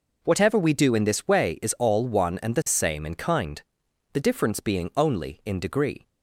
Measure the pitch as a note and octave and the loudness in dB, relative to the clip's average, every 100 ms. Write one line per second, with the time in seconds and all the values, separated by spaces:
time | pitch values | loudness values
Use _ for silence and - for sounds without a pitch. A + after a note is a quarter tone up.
0 | _ _ - E3 G#3 A3 E3 D3 C#3+ A2+ | _ _ 0 4 4 4 2 4 2 4
1 | G#2+ G#2 - F#3+ G#2+ D#2+ A2 - A#2+ G#2 | 2 0 2 2 2 -2 -6 -2 0 2
2 | B2+ G#2 F2 F#2 A2 A#2+ - - E2+ D2+ | 2 0 0 -2 -2 -2 -2 -2 -2 -2
3 | D#2 E2 - E3 D#2+ D2 _ _ _ _ | -8 -6 -2 -2 -2 -10 _ _ _ _
4 | _ C#3+ A3+ - B2 G2+ - F#2+ E2+ - | _ -2 -2 0 -2 -2 -2 -2 -2 0
5 | D#3 G#2 C2+ D2+ - F#2+ F#2 C3+ C#3+ - | 0 0 -4 -10 -6 -4 -4 -2 -4 -6
6 | _ _ | _ _